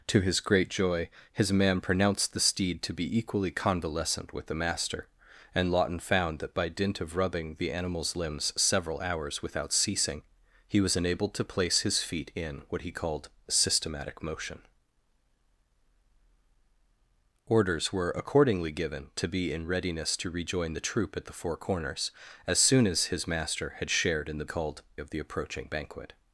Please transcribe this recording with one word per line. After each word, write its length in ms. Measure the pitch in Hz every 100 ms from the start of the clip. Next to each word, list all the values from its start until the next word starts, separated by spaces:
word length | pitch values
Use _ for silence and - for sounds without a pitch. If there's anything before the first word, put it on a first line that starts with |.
| -
To 140 | 110
his 180 | 92 85
great 300 | - 98 87
joy, 400 | - 92 87 82 - -
his 220 | - 98
man 280 | 98 98 92
pronounced 520 | - 92 101 98 -
the 60 | -
steed 420 | - - 92 82
to 100 | -
be 240 | 82 87 113
equally 340 | 110 104 92
convalescent 840 | - 104 90 80 78 78 - -
with 140 | - -
the 80 |
master; 520 | 80 85 85 - - - _ - - -
and 180 | 92 90
Lawton 280 | 90 87 85
found 400 | - 95 85 78
that 160 | -
by 140 | - 85
dint 320 | 82 98 98
of 160 | 82 85
rubbing 380 | 92 85 80
the 160 | 76 85
animal's 440 | 85 90 85 76
limbs 380 | 90 82 73 -
several 460 | - - 101 82 71
hours 420 | 90 82 73 -
without 300 | 82 80 73
ceasing, 500 | - - 98 - 76 - _ _ _ _
he 140 | 104
was 140 | 92
enabled 380 | 90 87 87 101
to 100 | -
place 360 | - - 87 -
his 200 | 104 -
feet 280 | - 82 -
in 280 | - 80 69 -
what 140 | 87
he 80 | 85
called 380 | - 85 76 - _ -
systematic 760 | - - - 82 76 82 -
motion. 380 | 78 78 - 80 - _ _ _ _ _ _ _ _ _ _ _ _ _ _ _ _ _ _ _ _ _ _ _ _ _ _ _ -
Orders 440 | 113 92 80 -
were 200 | 95 87
accordingly 600 | - - 139 139 95 80
given 380 | 76 78 71 -
to 120 | - 90
be 240 | 92 85
in 140 | 85
readiness 500 | 80 90 90 80 78 -
to 120 | 92
rejoin 440 | 85 82 90 82
the 80 | 78
troop 360 | - 120 95 -
at 80 |
the 80 | -
Four 240 | - 87 76
Corners, 540 | - 92 71 82 - - - -
as 140 | - 90
soon 260 | - 131
as 200 | 107 82
his 220 | - 85 -
master 480 | 82 80 - - -
had 100 | 80
shared 400 | - 95 78 73
in 80 | 76
the 80 |
called 380 | 76 87 78 73 _ -
of 140 | 71
the 80 | 76
approaching 480 | 76 - 73 - 65
banquet. 460 | 78 73 - 64 - _